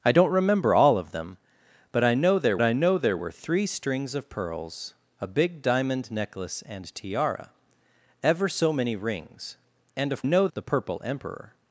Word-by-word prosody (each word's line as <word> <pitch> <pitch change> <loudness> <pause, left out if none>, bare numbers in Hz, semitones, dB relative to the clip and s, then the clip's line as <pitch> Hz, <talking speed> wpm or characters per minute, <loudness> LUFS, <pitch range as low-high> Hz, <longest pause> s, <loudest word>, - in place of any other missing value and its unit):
I - - +6
don't 175 +2 +6
remember 190 +1 +3
all 145 -5 +7
of 85 -3 -7
them, 80 +3 -9 0.5
but 120 - +1
I 120 -1 +5
know 180 +10 +4
there - - +2
I 115 -1 +4
know 175 +9 +3
there 95 - +1
were 85 -1 -7
three 180 - -2
strings 135 -6 -4
of 140 - -6
pearls, 80 -1 -8 0.3
a 100 - -5
big 155 - -1
diamond 130 -1 0
necklace 100 -4 -6
and 95 -5 -12
tiara, - - -3 0.7
ever 170 +7 +3
so 160 -2 +1
many 120 -5 -1
rings, 100 -5 -7 0.4
and 140 +1 -1
of 130 - -7
know 180 +9 +3
the - - -7
Purple - - -3
Emperor!" - - -8
130 Hz, 175 wpm, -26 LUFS, 100-170 Hz, 0.7 s, all